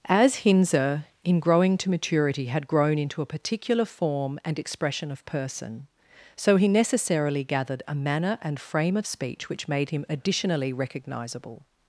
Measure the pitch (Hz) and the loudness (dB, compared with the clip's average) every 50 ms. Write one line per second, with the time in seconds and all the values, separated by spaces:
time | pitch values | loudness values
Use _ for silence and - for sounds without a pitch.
0 | _ - 175 202 240 277 - - - 214 190 185 185 - - 143 135 139 143 151 | _ 4 4 6 6 4 4 4 4 6 6 6 6 4 2 2 2 0 -2 -4
1 | 151 _ _ _ _ 175 180 170 147 170 165 170 185 190 190 185 - 185 180 160 | -6 _ _ _ _ 2 2 2 4 4 4 6 6 4 2 0 0 -2 -2 -2
2 | - - 170 156 147 143 135 143 131 120 127 156 143 - 160 151 147 151 151 151 | -2 0 0 2 2 0 -2 -4 -6 -4 -4 -4 -2 2 2 2 4 4 2 0
3 | 147 143 - - 147 - - 151 _ - 226 214 - - 233 226 226 - - - | -2 -4 -4 -6 -8 -6 -8 -8 _ -6 -6 -6 -2 -2 0 0 0 -2 -4 -4
4 | 175 156 143 139 139 135 139 - - 165 151 147 147 - - _ 165 147 - - | -2 -2 -2 -2 -4 -4 -6 -6 -6 -6 -6 -6 -6 -10 -6 _ -4 -4 -4 -4
5 | 170 147 139 - _ - - 147 135 131 - - - - 110 117 139 _ _ _ | -8 -8 -10 -12 _ -6 -6 -6 -6 -6 -8 -10 -12 -12 -12 -14 -16 _ _ _
6 | _ _ _ - - - _ - - 208 202 185 202 202 196 214 233 - - 240 | _ _ _ -20 -20 -20 _ 0 4 4 6 6 6 6 6 4 4 4 0 -2
7 | - - 180 156 147 147 143 139 135 - 147 135 131 - 135 127 - - 151 143 | 0 0 0 2 2 0 0 -2 -2 -2 -2 -2 -2 -2 -6 -8 -6 -6 -6 -4
8 | 139 143 143 156 175 190 220 - - 156 147 135 - - - 156 156 175 185 214 | -2 -2 0 0 0 -2 -4 -4 -6 -8 -6 -8 -8 -4 -2 0 0 2 0 -2
9 | 208 - - _ 139 123 - - - - 151 - - - 147 143 143 - 156 143 | -4 -6 -8 _ -6 -8 -8 -10 -8 -10 -8 -8 -4 -4 -2 -2 -2 -2 -2 -6
10 | 147 - 156 135 - 196 185 - - 185 165 147 131 135 127 127 135 131 - 135 | -4 -4 -6 -2 -2 -2 -2 0 0 0 0 0 -2 -2 -2 -4 -4 -4 -4 -10
11 | 127 135 135 117 117 117 - 123 - - 117 110 143 _ _ _ _ | -10 -8 -8 -8 -8 -8 -12 -12 -12 -14 -18 -18 _ _ _ _ _